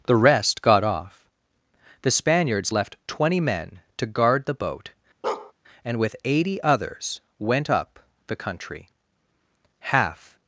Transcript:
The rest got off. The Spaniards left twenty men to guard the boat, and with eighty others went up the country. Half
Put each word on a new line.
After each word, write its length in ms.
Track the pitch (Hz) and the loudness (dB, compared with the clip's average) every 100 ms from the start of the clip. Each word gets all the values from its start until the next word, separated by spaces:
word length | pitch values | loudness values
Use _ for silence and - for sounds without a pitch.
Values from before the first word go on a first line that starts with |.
| - | 2
The 80 | |
rest 480 | 117 123 131 101 - | 6 6 4 0 0
got 200 | 113 101 | 4 4
off. 380 | 107 85 90 _ _ _ _ _ _ _ _ _ | 4 -4 -8 _ _ _ _ _ _ _ _ _
The 80 | 135 | -2
Spaniards 640 | - - 170 156 101 - | 0 2 2 2 -2 0
left 260 | 107 98 - - | -2 -2 -10 -16
twenty 320 | - 151 180 | -2 0 2
men 400 | 151 90 85 95 _ - | 0 -2 -6 -16 _ -8
to 100 | 113 | -6
guard 400 | 107 117 135 139 | 2 2 2 -2
the 80 | |
boat, 380 | 131 90 67 - _ _ _ - - - _ _ - | -6 -6 -8 -14 _ _ _ -8 -8 -12 _ _ -14
and 120 | 117 117 | -6 -2
with 200 | 110 - | -2 -4
eighty 340 | 131 147 175 190 | -2 0 0 -2
others 580 | 147 131 87 - - - _ _ | 0 0 -2 -10 -12 -12 _ _
went 300 | 107 127 151 | -2 -2 0
up 300 | 104 73 _ _ _ - | -2 -2 _ _ _ -12
the 80 | 107 | -8
country. 520 | - 92 - - - _ _ _ _ _ _ _ _ _ | -8 -10 -12 -16 -16 _ _ _ _ _ _ _ _ _
Half 540 | - 139 92 - - _ | -2 0 0 -6 -20 _